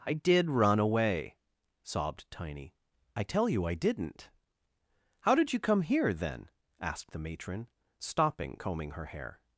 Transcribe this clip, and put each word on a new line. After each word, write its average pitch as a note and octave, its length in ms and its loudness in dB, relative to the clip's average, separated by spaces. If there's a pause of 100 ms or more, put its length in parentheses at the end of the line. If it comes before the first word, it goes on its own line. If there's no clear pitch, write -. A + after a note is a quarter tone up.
"I C#3 80 -2
did F3 360 4
run G#2+ 300 6
away," G#2+ 580 2 (460)
sobbed - 480 -6
Tiny; D2 420 -10 (420)
"I A2 80 -2
tell G#3+ 240 0
you G#2+ 180 0
I E2+ 100 0
didn't!" F#2 540 -4 (920)
"How A#3+ 140 6
did D#4+ 180 2
you B3 60 -2
come G#3 220 4
here, F3 320 2
then?" D2+ 360 -4 (300)
asked - 320 -8
the - 80 -8
matron, F2+ 480 -8 (320)
stopping - 560 -2
combing D#2+ 360 -4
her E2 160 -10
hair. C2 340 -12 (160)